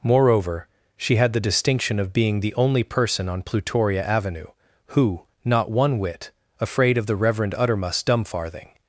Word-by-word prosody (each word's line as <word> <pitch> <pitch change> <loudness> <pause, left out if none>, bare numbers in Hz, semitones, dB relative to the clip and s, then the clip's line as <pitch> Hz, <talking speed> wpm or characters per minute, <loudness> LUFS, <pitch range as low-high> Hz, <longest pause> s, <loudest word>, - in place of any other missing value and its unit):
Moreover, 115 -9 +3 0.3
she 125 - +1
had 120 0 +3
the 115 - +1
distinction 110 +2 +1
of 95 -2 -4
being 110 -2 +1
the 105 +1 -3
only 125 0 +2
person 110 -6 -1
on 90 +1 -6
Plutoria 100 0 -1
Avenue 100 -6 -3 0.4
who 110 -12 +1 0.2
not 115 -2 +1
one 130 +1 +2
whit 90 -4 -7 0.3
afraid 125 -2 +2
of 115 -3 -1
the 110 - 0
Reverend 110 -1 0
Uttermust 110 -7 0
Dumfarthing. 95 -9 -2
110 Hz, 155 wpm, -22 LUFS, 95-120 Hz, 0.4 s, Moreover